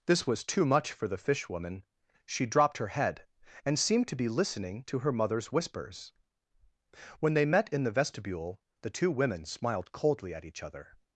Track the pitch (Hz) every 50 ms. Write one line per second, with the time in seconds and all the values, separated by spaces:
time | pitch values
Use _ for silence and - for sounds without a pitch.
0 | _ - 175 170 - 139 113 - - - - 202 170 135 135 151 - - - -
1 | 113 98 98 92 - - 143 - - - 92 85 87 87 92 95 - _ _ _
2 | _ _ _ _ _ - - - 135 113 - 147 147 143 - - 120 98 - 143
3 | 131 98 78 - - _ _ _ - - - - _ 143 151 147 - - 214 240
4 | 247 - 156 131 123 117 113 143 202 - - 107 95 90 95 113 127 - - 131
5 | 135 151 127 113 110 104 110 113 110 - - 160 170 - - 92 73 - 87 -
6 | - - _ _ _ _ _ _ _ _ _ _ _ _ _ _ _ _ - -
7 | - - - - - 156 156 151 147 147 143 - - - 147 139 135 117 101 127
8 | 147 - - - 101 98 90 82 80 87 95 _ _ _ _ _ - - - -
9 | 175 185 147 120 139 131 95 82 80 - - - - 120 113 92 - - - -
10 | - 151 143 - 98 90 82 80 78 80 - - - 76 73 71 71 - - -
11 | _ _ _